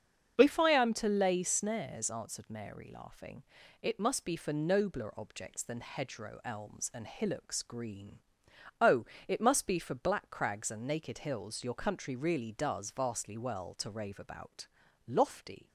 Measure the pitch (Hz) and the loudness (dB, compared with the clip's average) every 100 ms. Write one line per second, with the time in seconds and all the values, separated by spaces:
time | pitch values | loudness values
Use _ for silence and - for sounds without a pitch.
0 | _ _ _ - 285 - 320 285 233 220 | _ _ _ 8 8 10 6 8 6 4
1 | 214 202 190 180 180 - 208 226 131 - | 2 4 4 4 0 -2 0 -4 -6 -6
2 | 110 113 101 - - 110 101 - - 60 | -4 -4 -8 -12 -10 -10 -8 -12 -14 -14
3 | - - - - - - - _ - - | -16 -14 -14 -14 -18 -20 -20 _ -4 0
4 | 220 - - 165 - 151 156 196 208 139 | 0 0 -4 -4 -2 0 4 4 2 -2
5 | 107 - 107 - 92 - - 120 - - | -6 -8 -12 -10 -10 -10 -8 -8 -8 -8
6 | 135 - 107 117 123 107 107 110 - 123 | -8 -8 -12 -8 -8 -8 -10 -8 -8 -6
7 | 104 - 214 135 - - - 120 117 98 | -12 -4 -2 -2 -4 -6 -6 -8 -6 -8
8 | 101 - _ _ _ - - _ 226 135 | -14 -18 _ _ _ -20 -20 _ 6 6
9 | - - - 190 233 277 - 175 - 135 | 2 -16 -4 4 4 4 2 -2 -2 -2
10 | 185 202 _ - 127 104 - 107 123 156 | 0 0 _ -4 -2 -2 -6 -6 -2 -4
11 | - 113 151 120 95 - 123 - 214 180 | -4 -8 -4 -4 -4 -6 -6 -2 -2 -2
12 | - 123 156 165 113 107 147 98 104 - | -6 -2 0 0 -2 -2 -2 -2 -6 -2
13 | 127 110 - 110 123 98 90 98 113 107 | -2 -2 -8 -6 -4 -4 -6 -8 -8 -6
14 | 104 101 - 80 - - - _ _ _ | -8 -8 -12 -12 -12 -16 -18 _ _ _
15 | - 147 277 - - 98 - | -2 2 2 0 -14 -16 -16